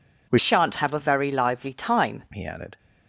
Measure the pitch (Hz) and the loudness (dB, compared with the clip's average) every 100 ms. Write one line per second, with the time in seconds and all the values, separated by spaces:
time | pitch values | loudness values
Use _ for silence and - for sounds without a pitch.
0 | _ _ _ 123 - 196 147 - 147 147 | _ _ _ 2 4 4 2 0 -2 -2
1 | 147 139 143 135 123 123 139 - - 240 | 0 0 0 0 0 -2 -8 -8 0 0
2 | 127 107 - 104 82 80 - - _ _ | 0 -4 -14 -10 -10 -10 -14 -16 _ _